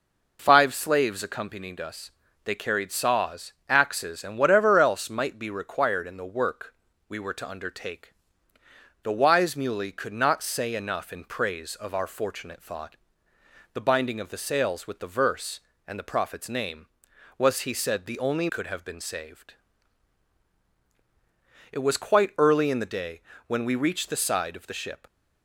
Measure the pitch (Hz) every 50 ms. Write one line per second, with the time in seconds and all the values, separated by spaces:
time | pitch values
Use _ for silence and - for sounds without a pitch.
0 | _ _ _ _ _ _ _ - - - 139 143 143 131 127 - - 156 151 147
1 | 139 117 101 92 107 - - - 107 98 101 98 95 92 90 90 82 80 - -
2 | - - _ _ _ _ _ _ _ 107 104 - - 120 107 101 98 92 - -
3 | - 123 123 113 95 82 85 87 - - _ _ _ - 135 139 143 - - -
4 | - 85 82 - - 98 107 110 135 160 190 214 214 214 202 175 156 123 98 -
5 | - - 113 113 131 139 - 110 113 107 101 98 92 - - - 139 123 101 90
6 | 87 87 92 92 90 92 98 123 127 95 - _ - - _ _ _ _ _ _
7 | _ _ 107 107 98 98 95 - - 78 95 95 95 90 _ - - 98 85 _
8 | - - _ _ _ _ _ _ _ _ _ _ _ _ - - - _ _ _
9 | _ 110 107 107 131 151 165 175 185 165 143 143 135 127 113 101 101 98 - -
10 | - 117 101 113 131 143 160 156 - - - - 120 117 117 107 101 101 98 85
11 | - - 95 87 82 _ - - 120 104 90 82 80 - - - 104 101 92 95
12 | 95 87 - - 113 98 - - - 87 85 - - - 85 78 78 82 - _
13 | _ _ _ _ _ _ _ _ _ _ _ - - _ _ 120 107 135 131 131
14 | 131 123 117 110 101 - - - - - 143 139 131 104 87 85 - - 101 _
15 | - 90 90 120 135 117 82 - - - - - _ _ _ _ _ - 101 101
16 | - - - 120 95 - - 85 - - 117 127 113 87 80 78 - _ _ _
17 | _ _ _ - - - _ - 123 135 127 - - 135 113 - - 135 110 98
18 | 90 107 117 - 127 135 147 160 170 165 - - 95 - 98 87 - - - 85
19 | - - - 85 80 78 - - - - - _ _ _ _ _ _ _ _ _
20 | _ _ _ _ _ _ _ _ _ _ _ _ _ _ _ _ _ _ _ _
21 | _ _ _ _ _ _ _ _ _ _ _ - - _ - 139 131 139 135 -
22 | - - 214 208 202 - - - 151 151 151 151 151 143 135 120 110 95 110 95
23 | 90 85 85 - _ - - - _ _ 117 117 117 120 127 123 139 160 175 -
24 | - - 151 - - - 113 92 85 85 85 90 - - - - - 92 - _
25 | - _ _ _ _ _ _ _